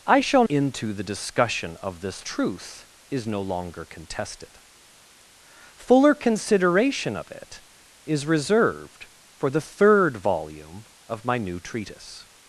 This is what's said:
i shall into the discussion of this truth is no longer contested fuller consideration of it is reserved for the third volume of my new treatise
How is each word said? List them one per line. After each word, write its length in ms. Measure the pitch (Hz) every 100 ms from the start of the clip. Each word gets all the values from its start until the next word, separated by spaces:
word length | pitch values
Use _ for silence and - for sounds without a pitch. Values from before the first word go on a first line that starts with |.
i 140 | - 262
shall 240 | - 269
into 520 | 226 147 139 - 110
the 100 | 101
discussion 720 | 101 98 - - 117 - 87 82
of 220 | 98 87
this 240 | 95 -
truth 680 | - - 254 90 - - - - -
is 160 | 139 110
no 140 | 104
longer 460 | 95 90 90 85 80
contested 720 | - 78 - 104 - - - - - - _ _ _ - _ - - -
fuller 380 | - - 254 294
consideration 1040 | 285 240 220 - 202 180 180 269 262 143 95
of 140 | -
it 320 | - - - - - - -
is 220 | - 151 147
reserved 800 | 160 135 220 151 76 73 - - - - -
for 100 | 139
the 140 | 147
third 560 | - - 202 208 175 113
volume 680 | 98 85 78 76 78 92 113 - -
of 160 | 110
my 140 | 120 123
new 200 | 95 90
treatise 680 | - 120 101 - - - - -